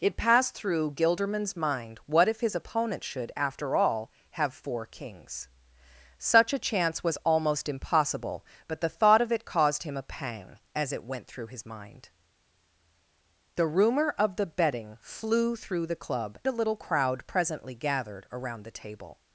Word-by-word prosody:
It 195 0 +1
passed 240 +3 +5
through 160 -7 -1
Gilderman's 200 +6 +1
mind, 130 -9 -3
what 165 +4 +6
if 220 0 -1
his 225 -5 0
opponent 225 +4 -2
should, 125 -3 -5
after 140 0 -2
all, 110 0 +2 0.2
have 150 -5 0
four 120 -4 -6
kings? - - -10 0.7
Such 225 - +6
a 275 - 0
chance 175 -9 0
was 165 -3 +1
almost 155 -2 +1
impossible, 145 +2 0 0.2
but 160 - -6
the 165 - +1
thought 215 +7 +7
of 240 -1 -1
it 230 -1 0
caused 150 -3 +2
him 145 -4 -7
a 135 - -5
pang 120 -8 -9 0.2
as 150 -2 -1
it - - -5
went 130 0 -8
through 115 -3 -9
his 120 -3 -11
mind. 110 -2 -14 1.4
The 170 -1 +2
rumor 230 - +3
of 205 -3 +1
the 205 - +1
betting 125 - -1
flew 230 +1 0
through 175 -6 -4
the 170 -1 -3
club, 110 -8 -5
a 255 -3 0
little 220 -1 +1
crowd 135 -9 -1
presently 160 -8 -2
gathered 115 -7 -3
around 125 -3 -7
the 115 - -13
table. 105 -1 -13
160 Hz, 165 wpm, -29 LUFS, 130-200 Hz, 1.4 s, thought